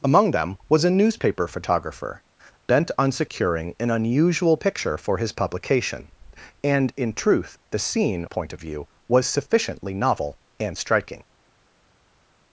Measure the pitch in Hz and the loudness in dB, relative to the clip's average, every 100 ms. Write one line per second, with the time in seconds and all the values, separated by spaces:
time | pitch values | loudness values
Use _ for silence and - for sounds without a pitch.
0 | 135 160 214 98 80 95 - 151 175 190 | 6 4 4 0 -2 -6 2 2 4 4
1 | 214 - 117 - 87 92 - 85 76 - | 2 2 -2 0 -4 -4 0 0 0 -10
2 | 52 50 _ _ - _ - 127 170 - | -12 -12 _ _ -20 _ 2 2 2 0
3 | 135 - 156 - 95 82 85 - 120 113 | 0 0 -6 0 0 0 -4 -4 -2 0
4 | 113 127 170 165 170 160 202 - 90 76 | 0 2 2 2 2 2 0 -2 -4 -4
5 | - 92 110 - 95 90 - 135 - 67 | -2 -2 -2 -2 -4 -4 0 0 0 -8
6 | - - - - - _ 143 139 131 - | -14 -20 -20 -20 -20 _ 0 2 0 0
7 | 117 107 214 143 - - _ 104 - 226 | -4 0 2 2 0 -16 _ -6 -2 0
8 | 165 90 82 - 80 80 80 76 71 _ | 0 -2 -4 -6 -6 -10 -10 -10 -10 _
9 | - 123 127 - - 226 - - 101 95 | 2 2 2 -4 0 0 0 -8 -6 -2
10 | 127 110 73 - _ _ 104 - - 107 | 0 0 -4 -10 _ _ -6 -6 0 0
11 | - 87 - _ _ _ _ _ _ _ | 0 -18 -20 _ _ _ _ _ _ _
12 | _ _ _ _ _ | _ _ _ _ _